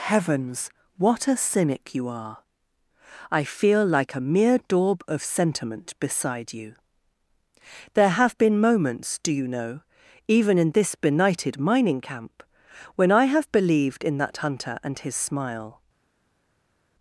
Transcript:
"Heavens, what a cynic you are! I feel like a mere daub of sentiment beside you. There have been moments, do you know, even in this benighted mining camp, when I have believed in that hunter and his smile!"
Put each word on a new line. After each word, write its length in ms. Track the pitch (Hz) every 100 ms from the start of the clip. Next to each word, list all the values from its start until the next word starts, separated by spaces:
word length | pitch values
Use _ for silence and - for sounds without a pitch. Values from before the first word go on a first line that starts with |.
"Heavens, 680 | - 214 170 143 127 123 - _ _ -
what 300 | 196 233 -
a 100 | 254
cynic 560 | - 208 156 135 -
you 140 | 131 123
are! 320 | 117 110 107 _ _ _ _ _ _ - - -
I 140 | 160
feel 420 | 139 - 208 208
like 300 | 202 147 135
a 60 | 135
mere 360 | 131 175 226 254 _
daub 360 | 185 190 190 -
of 160 | 151
sentiment 680 | - - 170 143 120 110 - -
beside 540 | 143 - 143 120 117
you. 200 | 113 110 - _ _ _ _ _ _ _ _ - - -
There 160 | - 202
have 260 | 180 247 -
been 200 | 220 208
moments, 600 | 220 226 143 117 - -
do 100 | 175
you 160 | 143 127
know, 340 | 123 117 139 _ _ _ _ -
even 300 | 220 208 180
in 140 | 165
this 240 | 214 202
benighted 640 | - 151 147 196 170 139 135
mining 420 | 156 254 220 131
camp, 400 | - 131 113 _ - _ _ - -
when 160 | - 185
I 140 | 214
have 260 | 262 302 -
believed 520 | 214 185 151 139 -
in 140 | - 143
that 200 | 143 -
hunter 420 | 151 131 - 117
and 140 | 143 135
his 180 | 143
smile!" 680 | - - 143 127 113 110 - _ _ _ _ _ _ _ _ _ _ _ _